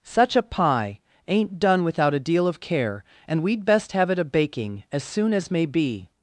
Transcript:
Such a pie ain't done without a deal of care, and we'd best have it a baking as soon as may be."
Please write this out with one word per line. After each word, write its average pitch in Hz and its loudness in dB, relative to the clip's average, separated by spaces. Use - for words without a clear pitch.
Such - 2
a 240 4
pie 120 0
ain't 196 0
done 185 4
without 160 0
a 143 -2
deal 170 0
of 170 -4
care, 113 -4
and 160 0
we'd 208 -2
best 214 2
have 185 2
it 185 0
a 170 0
baking 127 -2
as 143 -4
soon 214 0
as 196 -2
may 165 2
be." 131 -2